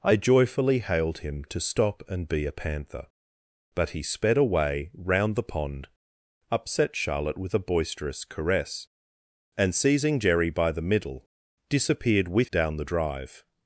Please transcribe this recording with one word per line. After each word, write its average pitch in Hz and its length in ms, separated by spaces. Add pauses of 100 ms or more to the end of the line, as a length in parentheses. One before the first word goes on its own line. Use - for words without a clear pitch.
I 101 120
joyfully 127 640
hailed 82 400
him 73 260
to - 140
stop 104 500
and 90 180
be 76 180
a 73 60
panther; - 560 (680)
but 85 160
he 80 100
sped - 360
away 78 560
round 95 420
the 110 80
pond, 71 460 (600)
upset - 460
Charlotte 73 420
with 95 160
a 107 60
boisterous 80 680
caress, 82 600 (680)
and 95 200
seizing 143 440
Jerry 85 300
by 82 220
the 80 100
middle, 85 480 (400)
disappeared 123 580
with 101 240
down 80 260
the 76 80
drive. 76 600 (220)